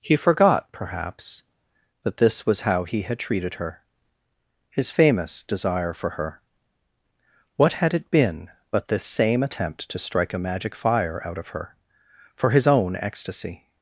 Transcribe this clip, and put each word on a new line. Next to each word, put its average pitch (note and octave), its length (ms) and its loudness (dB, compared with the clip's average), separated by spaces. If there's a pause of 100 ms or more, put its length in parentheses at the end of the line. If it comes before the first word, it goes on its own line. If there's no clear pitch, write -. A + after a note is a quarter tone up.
He - 140 2
forgot, E3+ 560 2
perhaps, - 720 -6 (600)
that G2+ 140 -4
this - 280 2
was G#2+ 160 0
how F#2 220 0
he G2+ 200 -6
had A#2+ 160 -8
treated F2+ 360 -4
her. - 280 -10 (880)
His - 200 0
famous B2 540 2
desire F2+ 500 -2
for E2 180 -6
her, D#2 300 -8 (1160)
what - 180 4
had E3 180 0
it - 180 -6
been F2+ 400 2 (200)
but - 180 -2
this G#2 160 -2
same A#2+ 380 2
attempt F2+ 460 -4
to - 100 -8
strike - 340 -2
a F#2 60 -4
magic F#2 360 -4
fire G2+ 520 -2
out F2 120 -8
of - 100 -12
her, - 260 -8 (600)
for - 140 2
his C3 160 6
own G#2 300 4
ecstasy. - 720 -6 (140)